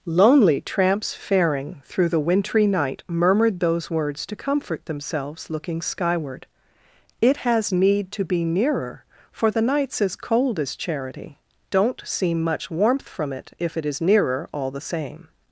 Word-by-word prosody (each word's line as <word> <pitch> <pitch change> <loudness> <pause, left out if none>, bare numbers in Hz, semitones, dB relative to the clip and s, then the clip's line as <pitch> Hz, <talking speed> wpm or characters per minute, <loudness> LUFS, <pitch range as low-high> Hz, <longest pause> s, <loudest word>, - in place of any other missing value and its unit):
Lonely 190 - +6
tramps 195 +2 0
faring 150 -7 -1
through 180 -2 0
the 165 -3 0
wintry 200 +5 +3
night 160 -10 0
murmured 185 +4 +3
those 170 -2 0
words 150 -3 -2
to 210 - -7
comfort 275 - -3
themselves, 150 0 -6
looking 160 +1 -5
skyward. 170 -9 -3 0.7
"It 260 +5 +4
has 230 -5 +1
need 195 +1 +2
to 200 - -2
be 175 -1 -1
nearer, 195 - -1 0.3
for 220 - +1
the 225 +1 0
night's 270 +1 0
as 195 -3 +1
cold 235 - 0
as 140 -3 -3
charity. 140 -2 -7 0.3
Don't 205 +6 +2
seem 170 -3 -1
much 165 +2 -2
warmth 220 +11 +1
from 150 -5 -5
it 130 - -10
if 170 -1 -4
it 160 -2 -3
is 145 -2 -3
nearer, 165 -6 +2
all 135 -2 -3
the 140 +1 -8
same." 160 +1 -7
175 Hz, 160 wpm, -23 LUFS, 155-210 Hz, 0.7 s, Lonely